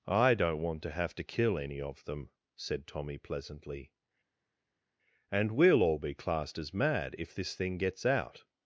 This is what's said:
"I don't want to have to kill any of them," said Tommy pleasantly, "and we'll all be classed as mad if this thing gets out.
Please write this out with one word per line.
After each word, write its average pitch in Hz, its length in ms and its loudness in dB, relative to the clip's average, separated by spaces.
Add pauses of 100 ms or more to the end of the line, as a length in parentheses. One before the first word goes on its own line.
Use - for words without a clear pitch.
"I 117 280 4
don't 85 280 2
want 80 220 -2
to 82 80 -4
have 85 240 -2
to 78 80 -6
kill 110 360 0
any 71 220 -6
of 69 240 -8
them," 73 260 -8 (260)
said - 300 -6
Tommy 73 320 -6
pleasantly, 73 760 -10 (1400)
"and 107 220 2
we'll 147 300 6
all 80 160 4
be 73 160 -4
classed 80 440 -2
as 78 140 -8
mad 98 460 0
if 82 140 -8
this - 220 -6
thing 92 220 -2
gets 92 280 -2
out. 120 400 0 (200)